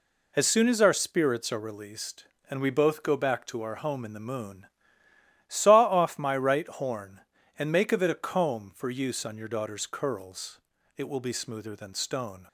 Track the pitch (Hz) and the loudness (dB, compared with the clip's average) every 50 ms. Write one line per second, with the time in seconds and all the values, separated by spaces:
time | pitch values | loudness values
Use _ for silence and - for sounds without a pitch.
0 | _ _ _ _ _ _ _ 143 139 - - 220 226 247 240 208 220 185 147 - | _ _ _ _ _ _ _ 0 2 4 4 4 4 4 6 6 6 6 6 4
1 | - - _ 175 156 135 120 117 - - 123 107 107 110 104 101 104 101 107 107 | -2 -2 _ 2 2 2 2 0 -2 -6 -6 -6 -6 -10 -12 -12 -14 -14 -12 -12
2 | - - - - - _ _ _ _ - 139 135 135 135 127 151 147 156 151 - | -12 -12 -12 -16 -20 _ _ _ _ -8 -6 -2 -2 2 4 4 4 4 2 0
3 | - 160 147 127 143 135 123 - - - - 117 110 110 110 - - 151 143 131 | 0 0 0 2 2 0 0 0 -4 -10 -8 -6 -6 -6 -8 -6 -6 -6 -6 -6
4 | 117 107 107 107 110 117 135 131 110 98 98 92 101 _ _ _ _ _ _ _ | -8 -10 -12 -12 -10 -8 -8 -8 -8 -10 -14 -18 -20 _ _ _ _ _ _ _
5 | _ _ _ _ _ _ _ _ _ _ - - - 202 214 220 240 208 185 180 | _ _ _ _ _ _ _ _ _ _ -6 4 8 10 10 10 8 6 4 2
6 | 170 - - - 147 139 139 135 131 135 139 147 175 - - - 143 127 117 104 | 2 2 -2 -4 -2 -2 -2 0 2 2 2 0 -2 -8 -10 -6 -6 -4 -4 -6
7 | 98 98 98 98 _ _ _ _ _ _ _ - 147 151 160 180 214 214 233 185 | -8 -14 -20 -20 _ _ _ _ _ _ _ -6 -4 0 2 2 2 2 0 0
8 | 185 170 156 - - - - 185 175 151 123 110 101 98 - - - 123 127 131 | 0 0 -2 -4 -8 -4 0 0 0 0 -2 -4 -8 -14 -14 -8 -8 -8 -4 -4
9 | 135 127 113 - - 113 107 110 110 110 113 107 107 107 104 101 - - - - | -4 -4 -4 -6 -8 -8 -10 -10 -10 -6 -4 -6 -4 -6 -6 -8 -8 -8 -6 -4
10 | - 139 120 95 92 92 95 - - - - _ _ _ _ _ _ _ _ - | -4 -4 -4 -6 -10 -14 -14 -14 -14 -14 -16 _ _ _ _ _ _ _ _ -10
11 | 139 147 143 131 120 127 113 - - - 113 110 101 110 104 - 107 101 95 - | -8 -6 -6 -6 -4 -4 -6 -6 -8 -8 -10 -10 -10 -12 -12 -12 -14 -12 -8 -8
12 | - - - 135 123 107 95 92 92 - | -6 -4 -4 -6 -6 -8 -12 -16 -20 -20